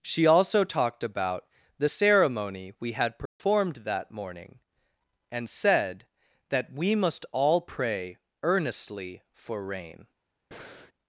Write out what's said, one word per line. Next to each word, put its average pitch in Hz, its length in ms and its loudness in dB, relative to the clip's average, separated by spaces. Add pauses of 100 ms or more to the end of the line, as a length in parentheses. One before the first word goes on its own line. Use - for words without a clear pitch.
She - 240 0
also 190 380 6
talked 127 400 0
about 98 420 -4 (320)
the 147 120 0
ceremony 117 920 2
we 120 140 -4
had 117 260 -2
performed 196 580 -2
that 107 340 -6
morning 92 480 -12 (720)
and 120 180 -6
said 107 560 0 (440)
that 127 220 -2
we 170 240 0
must 190 360 0
all 147 300 2
pray 101 580 -6 (240)
earnestly 110 800 -4 (100)
for 104 320 -8
rain. 92 420 -10 (1000)